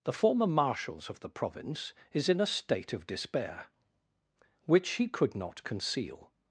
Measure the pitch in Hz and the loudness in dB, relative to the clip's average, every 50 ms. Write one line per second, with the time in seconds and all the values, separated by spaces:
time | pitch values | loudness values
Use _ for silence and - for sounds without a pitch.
0 | _ - 135 - - 220 254 240 226 185 156 156 143 131 110 - - - 80 80 | _ -4 0 4 4 4 6 4 2 4 4 4 4 2 0 -2 -6 -8 -8 -10
1 | - - - - - - _ - 120 - - - - - 156 - - - - - | -10 -12 -12 -10 -12 -12 _ -4 -4 -4 -4 -6 -8 -8 -6 -6 -8 -12 -14 -18
2 | - _ - 151 139 180 185 180 208 196 - - - - - 95 98 - - 95 | -20 _ -4 0 2 2 2 2 2 0 0 -4 0 0 -2 -2 0 -6 -8 -8
3 | - - 95 - - - - 139 110 - - - - _ _ _ _ _ _ _ | -6 -6 -8 -6 -6 -4 -4 -4 -4 -4 -8 -12 -14 _ _ _ _ _ _ _
4 | _ _ _ _ _ _ _ _ _ _ _ _ _ - 160 185 180 - - - | _ _ _ _ _ _ _ _ _ _ _ _ _ 6 6 6 6 2 0 0
5 | 240 233 - - 160 120 - 98 92 85 - - _ - 107 98 - - - 135 | 0 0 2 2 2 2 2 -4 -8 -6 -8 -10 _ -6 -6 -4 -4 -4 -4 -4
6 | 104 71 - - - _ _ _ _ _ | -4 -6 -8 -14 -18 _ _ _ _ _